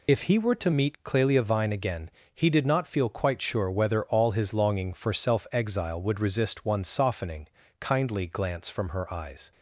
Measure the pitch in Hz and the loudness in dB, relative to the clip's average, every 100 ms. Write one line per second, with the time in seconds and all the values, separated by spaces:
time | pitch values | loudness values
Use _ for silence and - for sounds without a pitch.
0 | - 139 - 214 226 233 180 147 143 - | 2 2 4 2 2 0 0 2 0 -4
1 | - 135 135 135 107 110 107 104 98 85 | 0 2 4 4 4 0 2 -2 -2 -4
2 | 80 _ _ - 165 156 135 160 165 151 | -8 _ _ 0 2 4 2 0 0 0
3 | 120 - 139 127 - 113 95 95 107 110 | 0 0 0 0 -2 0 0 2 2 2
4 | - 110 117 104 101 107 104 98 92 90 | 2 2 2 2 -2 2 2 0 -4 -4
5 | 113 104 - 113 - 120 110 98 82 85 | -4 -2 0 0 -2 -4 -2 -2 -2 -4
6 | 95 101 104 98 110 - 110 104 92 - | -4 0 0 0 -2 -2 -2 -2 0 0
7 | 131 - 90 78 76 _ _ _ - 135 | 0 0 -8 -8 -14 _ _ _ -2 0
8 | 131 104 87 - 92 87 - - 92 92 | 0 -2 -4 -4 -4 -4 -6 -6 -4 -4
9 | 90 87 76 67 - _ | -6 -8 -10 -12 -16 _